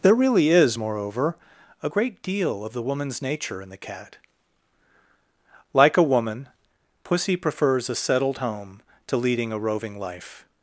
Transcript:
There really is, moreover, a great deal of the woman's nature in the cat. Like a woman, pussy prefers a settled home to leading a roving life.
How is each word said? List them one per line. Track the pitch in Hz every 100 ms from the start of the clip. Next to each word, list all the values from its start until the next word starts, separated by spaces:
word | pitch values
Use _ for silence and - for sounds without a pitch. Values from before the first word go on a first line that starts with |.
There | 185
really | 233 262 220 151
is, | 175 139 110
moreover, | 110 107 104 110 151 - _ - - _
a | 151
great | 196 247 190
deal | - 202 165 101
of | 107
the | 120
woman's | 120 139 143 120
nature | 131 151 - 95
in | 95
the | 95
cat. | - 95 104 - _ _ _ _ _ _ _ _ _ _ _ _ _ - _
Like | 135 147 180
a |
woman, | 156 127 113 110 139 _ _ _ _ _
pussy | - 175 - 180
prefers | 160 - 139 131 123
a |
settled | 117 - 131 135 131
home | 123 104 98 95 _ _ -
to | 123
leading | 123 117 117
a | 110
roving | 110 107 107 101
life. | 95 90 - - _ _